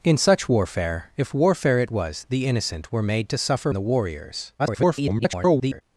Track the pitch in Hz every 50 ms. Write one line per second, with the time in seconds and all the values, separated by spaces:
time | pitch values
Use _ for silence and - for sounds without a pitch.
0 | - 170 156 135 - 202 196 - - - 123 110 92 - - 95 85 82 82 82
1 | - _ _ - 135 - - 139 160 190 180 - - 147 127 123 123 113 113 104
2 | 85 78 78 - - _ 127 131 127 135 123 113 - - 87 82 78 - - 113
3 | 107 101 107 113 110 - - 120 - - 139 127 - 151 131 98 98 110 131 127
4 | 104 87 78 73 - - - - - - _ - 139 - 104 - 180 180 156 -
5 | 143 135 98 113 110 - - 90 - 180 165 131 127 139 - - _ _ _